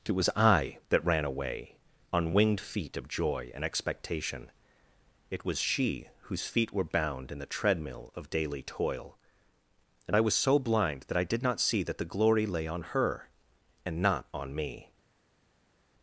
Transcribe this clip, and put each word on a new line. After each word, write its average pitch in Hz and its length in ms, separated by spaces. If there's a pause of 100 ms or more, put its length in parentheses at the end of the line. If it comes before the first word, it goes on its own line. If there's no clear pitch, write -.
It 104 60
was 92 220
I 98 440 (100)
that 80 160
ran 80 180
away, 65 540 (340)
on 85 240
winged 107 260
feet - 360
of 69 120
joy 67 460
and 71 120
expectation; - 840 (800)
it 92 140
was 85 160
she 85 480 (140)
whose - 240
feet - 260
were 95 140
bound 73 460
in 71 60
the 71 80
treadmill 73 680
of 78 140
daily 73 320
toil. 67 560 (880)
And 104 80
I 107 80
was 110 140
so 139 240
blind 104 480
that 92 100
I 90 60
did 117 180
not 123 180
see - 220
that - 160
the 90 80
glory 107 400
lay 82 220
on 85 260
her, 113 380 (520)
and 82 160
not 90 320
on 69 220
me. 71 380 (1120)